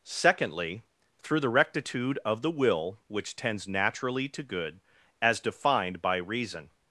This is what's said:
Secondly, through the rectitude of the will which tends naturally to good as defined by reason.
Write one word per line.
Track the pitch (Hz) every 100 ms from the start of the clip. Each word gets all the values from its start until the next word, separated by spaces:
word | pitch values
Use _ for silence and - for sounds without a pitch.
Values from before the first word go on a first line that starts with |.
Secondly, | - - 170 190 117 78 85 101 _ _ _ _
through | - 156
the | 135
rectitude | 123 156 156 - 127 127 135
of | 110 110
the | 151
will | 160 127 85 85 101 _
which | 104 -
tends | - 120 104 98
naturally | 98 104 - 127 127 135
to | -
good | 131 92 80 87 _ _ _ _
as | 117 110
defined | 113 - 143 127 92 87
by | 92 92
reason. | 87 117 110 82 73 _ _